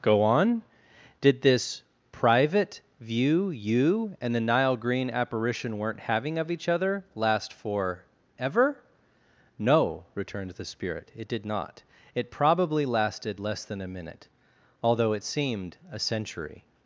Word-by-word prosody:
Go 105 -1 +5
on. 200 - +4 0.6
Did 140 -2 +6
this 130 -5 +3 0.3
private 145 - +3 0.2
view 130 - +1
you 160 - +1
and 120 -1 -2
the 120 - +1
Nile 130 +3 +4
green 125 +2 -1
apparition 120 -1 -2
weren't 110 0 -4
having 120 +10 -1
of 160 0 -2
each 170 -1 -5
other 190 +3 +1
last 110 -1 0
for 95 -4 -4 0.3
ever?" 245 - +2 0.7
"No," - - +3
returned 100 -1 -7
the - - -11
spirit, - - -7
"it 110 -1 -11
did 115 -3 -5
not. 105 -1 -6 0.3
It 120 0 -3
probably 155 -1 +3
lasted 110 -3 -1
less 105 +1 -5
than 105 -2 -8
a 95 - -7
minute, 90 -3 -12 0.6
although 115 -1 +3
it 105 -2 -3
seemed 115 - -3
a - - -9
century. 110 -3 -4
120 Hz, 140 wpm, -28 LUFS, 110-150 Hz, 0.7 s, Did